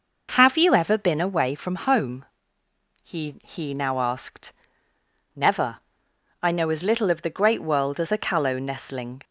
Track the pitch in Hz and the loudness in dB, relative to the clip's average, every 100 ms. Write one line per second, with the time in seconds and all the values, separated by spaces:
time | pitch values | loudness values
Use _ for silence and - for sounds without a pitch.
0 | _ _ - - 262 320 349 214 165 214 | _ _ -2 6 6 6 4 4 2 0
1 | 185 151 190 190 131 147 - 180 - 262 | 2 0 0 0 0 -2 -6 -4 0 0
2 | 127 127 - _ _ _ _ _ _ _ | 0 -8 -14 _ _ _ _ _ _ _
3 | _ 170 151 139 - - 147 139 139 131 | _ -8 -8 -10 -16 -8 -6 -4 -2 0
4 | 123 127 - - - _ _ _ _ _ | -2 -2 -8 -12 -18 _ _ _ _ _
5 | _ _ _ 143 147 196 127 117 _ _ | _ _ _ 0 2 2 -4 -4 _ _
6 | _ _ _ _ 175 175 160 156 180 226 | _ _ _ _ -2 0 0 0 0 0
7 | 202 165 165 170 214 226 156 147 139 143 | 2 0 -2 2 2 2 0 0 0 -2
8 | 165 214 - 175 139 131 135 135 - 131 | -2 -2 0 0 0 -2 -4 -6 -6 -6
9 | 120 127 - | -8 -12 -16